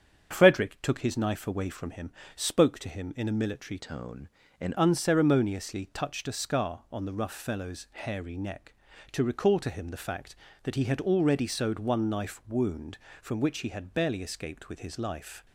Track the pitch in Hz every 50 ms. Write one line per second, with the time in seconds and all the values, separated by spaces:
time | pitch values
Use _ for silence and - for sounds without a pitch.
0 | _ _ _ _ _ _ - - 180 185 - - 101 - - _ - - 127 -
1 | - 120 - 117 110 107 104 - - 110 95 95 95 92 - - - 85 - -
2 | 85 85 _ - - - - - - - - - 165 135 - - - 95 90 98
3 | 90 90 92 - 113 110 107 107 110 104 104 - - - 95 92 - - 92 62
4 | 60 60 60 65 78 - _ _ _ _ _ _ 90 90 - - 160 175 170 -
5 | - 180 160 160 156 147 143 131 113 101 98 95 - - - 98 98 - _ -
6 | 147 139 - - - 139 120 - - - 147 131 107 85 85 - - _ - 110
7 | 95 98 95 104 110 98 - - - - 110 98 92 90 90 - - _ _ -
8 | - 117 107 95 87 87 85 92 98 101 - - _ - _ _ _ _ - -
9 | - - - - 127 120 120 - - 202 202 180 - 123 85 98 87 85 87 -
10 | - - 90 92 - - - - - - - _ _ - - 135 131 110 - -
11 | - 190 185 190 160 147 143 139 123 107 - - 127 110 110 107 107 120 123 113
12 | 110 110 107 104 101 98 - - _ 107 110 123 123 101 82 76 76 80 - -
13 | - - - - - - 123 107 131 156 147 - - 107 95 104 92 92 - 165
14 | 165 156 113 92 92 - - - - 80 76 - - - 87 - - 90 - -
15 | 117 107 85 76 - - - - _ -